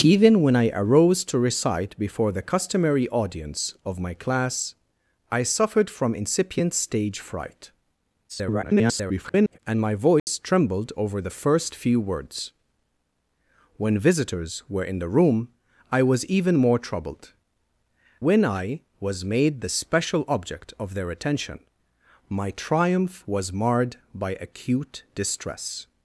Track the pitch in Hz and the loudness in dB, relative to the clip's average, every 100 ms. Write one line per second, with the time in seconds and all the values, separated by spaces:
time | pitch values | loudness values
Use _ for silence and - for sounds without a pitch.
0 | 151 196 220 214 143 123 117 - 101 143 | 6 8 8 8 6 6 4 2 4 6
1 | 170 180 - 127 123 - 131 87 98 - | 6 2 0 0 0 0 -2 -2 -4 -4
2 | 101 - 107 95 - 185 - 196 165 143 | -6 -2 -2 -2 -4 -4 -2 0 2 2
3 | 123 120 101 85 76 - - - 101 92 | 0 -2 -2 -6 -10 -8 -8 -8 -10 -6
4 | 87 82 - 131 127 - - - _ _ | -8 -6 -4 -2 -2 -4 -8 -12 _ _
5 | _ _ _ 120 123 - 214 214 208 - | _ _ _ -4 -2 0 0 2 0 -2
6 | 120 107 107 - 185 - 175 - - 117 | -2 -2 -4 -2 -2 0 -2 -2 -2 -2
7 | 104 98 - 90 - _ - _ _ _ | -2 -6 -10 -10 -10 _ -20 _ _ _
8 | _ _ _ - 101 104 - 208 113 - | _ _ _ -6 -2 -2 2 4 4 0
9 | 95 92 - 196 208 - - 110 107 104 | -2 -4 0 2 2 0 -2 0 0 2
10 | 139 160 - - - 185 180 92 113 - | 4 2 0 -8 0 2 2 0 -4 -4
11 | 104 101 90 - 143 160 - - 127 120 | -4 -2 -6 -4 0 0 -2 -4 0 0
12 | 98 82 69 - - _ _ _ _ _ | 0 -6 -8 -12 -14 _ _ _ _ _
13 | _ _ _ _ _ _ _ - 107 104 | _ _ _ _ _ _ _ -4 0 4
14 | 127 170 - 90 82 - - 98 90 95 | 4 2 -2 -4 -6 -10 -6 -6 -4 -4
15 | 87 120 175 113 120 _ _ _ _ 127 | 0 4 4 4 -2 _ _ _ _ 2
16 | 131 127 - 190 185 170 123 120 - 90 | 4 2 0 0 2 4 4 2 -2 -8
17 | 80 71 - _ _ _ _ _ _ _ | -8 -12 -18 _ _ _ _ _ _ _
18 | _ _ 139 214 175 95 95 147 _ _ | _ _ 2 4 2 -2 -6 -8 _ _
19 | 98 90 92 117 151 139 - - - 165 | -6 -4 -2 2 2 0 -6 -6 -2 -2
20 | - 175 143 123 90 - - - 101 95 | 0 -2 0 -4 -4 -14 -14 -12 -8 -6
21 | 87 85 147 143 - 71 _ _ _ _ | -6 -6 -4 -4 -4 -12 _ _ _ _
22 | _ _ _ 98 101 - - 160 175 185 | _ _ _ -6 -4 -8 -2 2 2 2
23 | 185 - - 101 92 95 117 120 123 - | -2 -6 -4 -4 -4 -2 0 0 -2 -6
24 | _ 95 95 95 - - - 127 147 - | _ -8 -8 -8 -12 -12 -4 -4 -4 -16
25 | _ - 98 - - - - - - _ | _ -6 -6 -6 -10 -10 -12 -12 -16 _